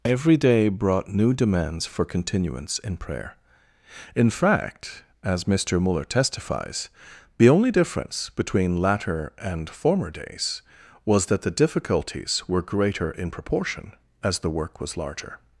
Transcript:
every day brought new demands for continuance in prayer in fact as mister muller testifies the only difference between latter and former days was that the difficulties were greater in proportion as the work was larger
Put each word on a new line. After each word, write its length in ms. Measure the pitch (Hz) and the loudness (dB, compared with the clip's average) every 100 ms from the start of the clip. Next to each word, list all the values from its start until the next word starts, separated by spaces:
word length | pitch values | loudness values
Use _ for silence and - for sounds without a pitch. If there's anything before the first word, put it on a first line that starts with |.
every 320 | 120 127 156 | 0 2 4
day 320 | 160 131 117 107 | 6 6 6 4
brought 420 | 98 98 92 - | 2 2 2 0
new 220 | 98 113 | 2 2
demands 540 | 127 113 90 76 80 | 4 2 2 0 -4
for 200 | - - | -8 -4
continuance 760 | 85 90 87 98 85 64 73 - | -2 -2 -2 -2 -2 -4 -8 -8
in 180 | 107 87 | -6 -8
prayer 400 | - 67 - - _ _ _ _ _ - - | -6 -8 -10 -16 _ _ _ _ _ -20 -6
in 160 | - 117 | 2 2
fact 720 | - 185 208 - - - - _ _ | 4 2 2 -2 -12 -16 -16 _ _
as 240 | 98 90 95 | -2 -2 2
mister 320 | 98 - 90 | 0 2 0
muller 260 | 92 85 | 2 0
testifies 840 | - 120 135 - - 60 50 - - _ - - - - | 0 0 0 -4 -6 -6 -6 -10 -12 _ -20 -20 -20 6
the 120 | 117 | 8
only 200 | 165 254 | 8 4
difference 640 | 185 170 - 60 - - | 2 2 -2 -8 -10 -8
between 460 | - - 104 90 87 | -6 -2 0 2 2
latter 500 | 92 101 - 80 76 - | 0 0 -2 -6 -6 -10
and 320 | 98 82 78 | -8 -6 -8
former 400 | - 147 190 90 | -2 0 0 -2
days 540 | 85 - - - - _ - - - | -8 -14 -8 -8 -8 _ -20 -20 -8
was 220 | - 104 - | 2 2 4
that 160 | 101 | 0
the 80 | 101 | 0
difficulties 1000 | 87 156 - - 85 - - - - - | 2 0 0 0 -2 -2 -10 -6 -6 0
were 140 | 90 | -2
greater 480 | 85 101 101 95 80 | 0 0 0 0 -6
in 180 | - 87 | -4 -8
proportion 640 | - - 165 190 - - - _ _ | -8 -4 -4 -2 -8 -12 -20 _ _
as 160 | 104 90 | -4 -2
the 100 | 87 | -2
work 320 | 80 80 - | -2 -6 -8
was 160 | 71 - | -10 -6
larger 440 | 71 - - - _ _ | -8 -8 -12 -18 _ _